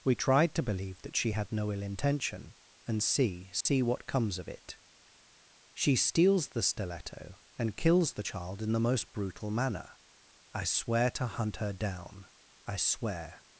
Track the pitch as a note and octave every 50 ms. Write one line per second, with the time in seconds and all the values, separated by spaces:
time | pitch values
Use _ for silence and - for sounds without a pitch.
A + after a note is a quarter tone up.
0 | - C3+ B2 - - - C3 C#3 E3 D#3+ - - C3 A2 G2+ F2+ G2 F#2+ F#2 -
1 | - - - - - A#2 G2+ G#2+ G#2 - G#2+ G#2+ G#2+ G#2 G#2 G2 G2+ G2+ G2+ -
2 | - C#3+ C#3+ C#3+ - - - F#2 - D#2+ - - - - - - - - A2 G#2+
3 | - - - - C3 G#2 F2+ F2 F#2+ F#2+ - - - - C#3+ C3 B2 A#2 - -
4 | - - - C3 A#2 G#2 F2 F2+ F2 - - - - - - - - - - -
5 | - - - - - - - - - - - - - - - - - D3+ C3 -
6 | - - - D#3+ F3 F#3+ G3 F#3 D3+ - - A#2 - - - - G2+ F2+ E2+ E2+
7 | - - - - - - F#2 - - - - - A#2 A2 G2+ - - E3 E3+ F#3
8 | E3+ - - - G2 - - G2+ F2 F2+ G2 F#2+ A2 A2 A2+ A2+ A#2 A#2 C3 B2
9 | - - - G#2+ G2+ F#2+ - - A2 G#2 G#2+ A#2 C3 C3 G#2 E2 - - - -
10 | - - - - - - - - - - - F#2+ F2+ - - - - - A#2 A#2
11 | A#2+ B2 - - B2+ A#2 - - A2 G#2+ - - A2 G#2 G2 F#2+ A2 G2+ F#2 F2+
12 | F2+ - - G2 G2 - - _ _ - - - - - G2+ F#2+ - - - -
13 | A#2+ G#2+ F#2 E2+ D#2+ D#2 E2+ - - - -